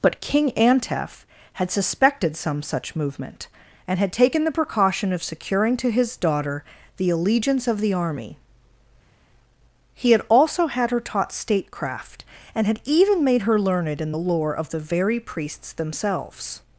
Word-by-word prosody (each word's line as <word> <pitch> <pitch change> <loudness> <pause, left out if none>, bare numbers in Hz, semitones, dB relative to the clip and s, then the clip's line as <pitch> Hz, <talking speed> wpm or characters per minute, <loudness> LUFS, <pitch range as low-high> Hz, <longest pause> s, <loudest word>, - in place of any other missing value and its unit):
But - - +2
King 290 -1 +1
Antef 245 +3 +1 0.3
had 185 -1 -3
suspected 200 - +2
some 150 -2 -4
such - - -5
movement, 145 -3 -6 0.4
and 185 0 -1
had 195 -3 0
taken 265 +6 +4
the 320 - +1
precaution 200 - +1
of 175 - -4
securing 200 +9 0
to 250 0 0
his 245 +1 0
daughter 150 -3 -1 0.3
the 185 -1 0
allegiance 230 +9 +1
of 220 -3 0
the 215 -2 +1
army. 160 - -4 1.6
He 240 -1 +4
had 220 - +5
also 305 +8 +5
had 245 -4 -1
her 240 -1 0
taught 200 -4 -3
statecraft, 205 -3 -4 0.3
and 220 -2 0
had 220 0 0
even 350 +5 +4
made 250 -4 +3
her 220 0 +3
learned 180 -6 -1
in 155 0 -4
the 155 - -4
lore 165 -3 -1
of 160 - -6
the 160 - -4
very 180 +9 0
priests 160 -9 -9
themselves. 165 +5 -5
200 Hz, 155 wpm, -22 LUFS, 165-245 Hz, 1.6 s, had